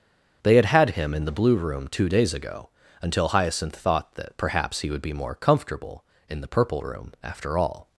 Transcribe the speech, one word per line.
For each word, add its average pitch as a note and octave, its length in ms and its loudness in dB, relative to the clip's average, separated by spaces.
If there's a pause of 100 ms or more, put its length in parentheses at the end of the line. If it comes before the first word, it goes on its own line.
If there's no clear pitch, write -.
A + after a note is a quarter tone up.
(420)
They G#2+ 120 6
had A#2 120 8
had D3 240 6
him D2+ 220 -2
in D2+ 120 -2
the D#2 60 -2
Blue A2+ 240 4
Room C#2+ 320 -4
two F#2 220 -2
days G#2 240 2
ago, - 380 -10 (320)
until E2+ 260 0
Hyacinth E2+ 460 0
thought D#2+ 400 -2
that - 220 -12
perhaps - 440 -2
he D2+ 100 -4
would C#2+ 100 -4
be D2+ 120 -6
more C2 220 -6
comfortable - 680 0 (260)
in D#2 120 -6
the C2+ 60 -10
Purple A2+ 340 0
Room, A1+ 320 -10 (100)
after - 360 -4
all. - 300 -2 (120)